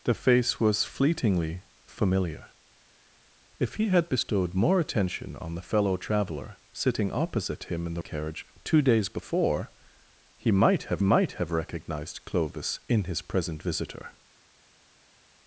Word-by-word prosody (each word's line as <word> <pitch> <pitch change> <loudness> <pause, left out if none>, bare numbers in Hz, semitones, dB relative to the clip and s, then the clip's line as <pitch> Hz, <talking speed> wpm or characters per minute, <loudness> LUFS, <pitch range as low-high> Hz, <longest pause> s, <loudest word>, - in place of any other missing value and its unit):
The 120 - +3
face 125 0 +4
was 105 -2 +4
fleetingly 95 - 0 0.2
familiar; 95 -5 -1 1.1
if - - -1
he 215 0 +1
had 175 -3 +4
bestowed 95 -7 0
more 180 - +4
attention 105 - -2
on 80 - -8
the 85 - -6
fellow 100 0 +1
traveller 90 -6 -3 0.2
sitting - - 0
opposite - - -2
him 85 0 -4
in 85 - -4
the 85 - -4
carriage 80 -1 -6 0.2
two 155 - +5
days 115 -8 +4
before - - -1 0.7
he 115 - +1
might 100 0 +5
have 100 - -1
might 100 0 +4
have 85 - -4
recognized 75 -1 -5
Clovis 80 -4 -2
in 110 -4 +3
his 85 -3 -3
present 85 -3 -3
visitor. - - -5
95 Hz, 135 wpm, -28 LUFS, 85-115 Hz, 1.1 s, two